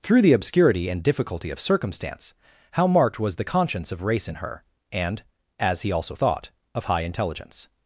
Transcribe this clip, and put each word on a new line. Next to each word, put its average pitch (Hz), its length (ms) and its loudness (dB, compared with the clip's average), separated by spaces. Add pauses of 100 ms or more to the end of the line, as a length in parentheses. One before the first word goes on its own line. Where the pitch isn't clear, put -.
Through 240 200 6
the 170 100 8
obscurity 101 560 4
and 90 140 -4
difficulty 92 480 -2
of 71 80 -8
circumstance, - 720 -4 (380)
how 180 160 0
marked 170 320 4
was 104 160 -2
the - 100 -6
conscience 170 480 -2
of 87 120 -8
race 110 240 0
in 80 80 -8
her, - 280 -10 (280)
and, 90 300 -4 (380)
as - 220 0
he 98 100 -2
also 82 240 -2
thought, - 380 -2 (240)
of 110 100 -4
high 85 160 0
intelligence! 87 680 -6 (180)